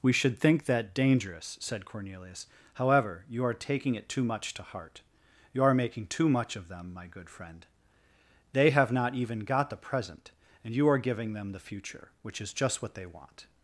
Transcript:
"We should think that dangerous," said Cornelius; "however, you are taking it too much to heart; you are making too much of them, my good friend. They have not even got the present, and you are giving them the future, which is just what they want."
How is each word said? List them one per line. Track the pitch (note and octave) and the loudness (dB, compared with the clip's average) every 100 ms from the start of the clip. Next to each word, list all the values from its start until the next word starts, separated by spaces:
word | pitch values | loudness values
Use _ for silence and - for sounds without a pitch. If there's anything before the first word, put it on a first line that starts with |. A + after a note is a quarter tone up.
"We | C3 | 4
should | B2 C3+ A2 | 4 0 4
think | D#3 E3 | 4 4
that | - A#2+ A2 | 2 0 0
dangerous," | C3 C3+ C3 F#2+ E2 - - | 2 4 4 2 -12 -14 -12
said | - G#2+ | -8 -8
Cornelius; | F#2+ G#2+ G2 F#2 F#2 F#2+ - - - - | -8 -12 -10 -12 -14 -16 -18 -20 -20 -2
"however, | B2+ C#3 A2 E2+ - | 4 4 4 -8 -8
you | A#2 | -2
are | B2 | -2
taking | A2+ - C3 C#3 A2 | -2 -4 -2 0 -4
it | - | -4
too | - | -2
much | A#2+ A2 - | -2 -2 -8
to | - | -12
heart; | - F#2+ E2 - _ _ _ _ _ | -12 -12 -14 -20 _ _ _ _ _
you | B2+ | 2
are | C3+ | 4
making | B2+ A#2+ - G#2+ | 4 0 -4 -8
too | - D#3+ | 0 4
much | B2 A2+ G#2+ | 4 0 -8
of | F2 | -10
them, | F2+ F2 | -12 -12
my | F2+ F2+ | -14 -14
good | F#2 E2+ | -16 -18
friend. | - F2 E2 - _ _ _ _ _ _ _ _ | -16 -16 -16 -20 _ _ _ _ _ _ _ _
They | C3+ D3+ | 4 6
have | C#3+ B2 | 6 4
not | B2+ B2 | 2 0
even | C3 A#2+ A2+ | -2 -4 -4
got | G#2 C3+ C#3 | -2 0 0
the | G#2+ | -6
present, | - C3+ G#2 D#2+ - _ _ _ | -6 -6 -6 -14 -20 _ _ _
and | A2+ | -6
you | A#2+ D3 | 2 4
are | C#3 | 4
giving | A#2+ A2+ A2+ | 2 -2 -4
them | G#2+ G2+ | -6 -8
the | F#2+ | -10
future, | - G2+ - - - _ | -12 -12 -12 -18 -20 _
which | G#2+ - | -12 -10
is | G#2 | -10
just | - C3+ - | -2 -2 -2
what | A2+ | -8
they | - F2+ | -10 -14
want." | E2 C#2 - - _ | -16 -20 -20 -20 _